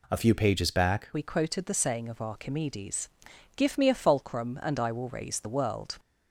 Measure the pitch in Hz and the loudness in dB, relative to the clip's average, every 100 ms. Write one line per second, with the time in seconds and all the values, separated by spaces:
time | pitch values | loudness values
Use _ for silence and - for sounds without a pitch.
0 | _ - 113 107 107 95 87 95 90 101 | _ 2 4 6 4 4 0 2 2 2
1 | - 151 - 175 156 - 185 196 143 117 | -4 -8 -2 -2 0 -2 -4 -2 0 -2
2 | 117 117 110 101 - 147 151 107 101 - | -6 -6 -8 -6 -6 -4 -4 -6 -6 -6
3 | - _ - - - - 285 - 269 247 | -8 _ -20 -20 -20 0 0 4 2 4
4 | - 139 - 120 120 127 - 135 117 117 | 4 4 2 -6 -6 -6 -4 0 0 -2
5 | 127 113 - - 107 131 123 107 - - | -6 -8 -8 -8 -4 -2 -2 -4 -10 -14
6 | _ _ _ | _ _ _